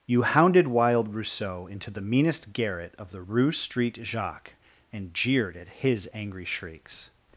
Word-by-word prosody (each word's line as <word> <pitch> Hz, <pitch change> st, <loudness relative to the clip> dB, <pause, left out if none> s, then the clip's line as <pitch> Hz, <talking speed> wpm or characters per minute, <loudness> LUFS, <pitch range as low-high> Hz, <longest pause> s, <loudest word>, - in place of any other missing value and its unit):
You 125 Hz, 0 st, +3 dB
hounded 175 Hz, +7 st, +7 dB
wild 120 Hz, -3 st, +3 dB
Rousseau 100 Hz, -4 st, -6 dB
into 100 Hz, +3 st, -9 dB
the 105 Hz, 0 st, -9 dB
meanest 130 Hz, +2 st, +1 dB
garret 95 Hz, -7 st, -4 dB
of 105 Hz, -4 st, -15 dB
the 95 Hz, -2 st, -13 dB
Rue 120 Hz, +10 st, +1 dB
Street 120 Hz, -7 st, -2 dB
Jacques 115 Hz, -, -6 dB, 0.4 s
and 95 Hz, -5 st, -10 dB
jeered 115 Hz, -4 st, +1 dB
at 90 Hz, 0 st, -16 dB
his 115 Hz, 0 st, -2 dB
angry 100 Hz, -4 st, -9 dB
shrieks. 80 Hz, -2 st, -8 dB
110 Hz, 155 wpm, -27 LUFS, 95-125 Hz, 0.4 s, hounded